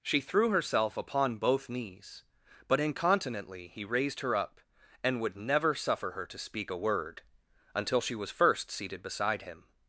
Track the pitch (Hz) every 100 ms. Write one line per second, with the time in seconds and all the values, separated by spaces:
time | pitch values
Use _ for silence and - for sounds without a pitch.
0 | - 147 - 196 226 196 - 117 110 -
1 | - 139 131 110 113 135 - 123 110 92
2 | - - _ _ _ - - 135 151 139
3 | 170 196 135 110 92 92 87 - 101 120
4 | 139 - 131 107 92 - _ _ - -
5 | 127 123 110 98 110 147 156 139 - 113
6 | 95 92 90 - - 110 98 90 107 101
7 | 78 - - _ _ _ _ 101 104 127
8 | - 113 98 - 170 113 - - 98 90
9 | 95 - 104 104 87 82 _ _